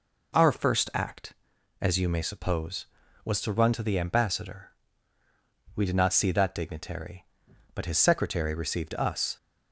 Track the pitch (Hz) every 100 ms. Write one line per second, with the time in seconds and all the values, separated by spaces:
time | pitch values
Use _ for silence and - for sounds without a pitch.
0 | _ _ _ - 165 - 135 117 - -
1 | 95 - - - _ _ _ _ 92 90
2 | 90 85 - - - 85 82 - - _
3 | _ _ - 104 - 101 117 113 107 95
4 | 87 120 107 - 95 92 - _ _ _
5 | _ _ _ _ _ _ - - 95 92
6 | 92 - 98 90 95 - 80 78 - 82
7 | 82 90 _ _ _ - _ - 82 80
8 | - 170 90 90 78 78 80 87 78 -
9 | 123 - - - _ _ _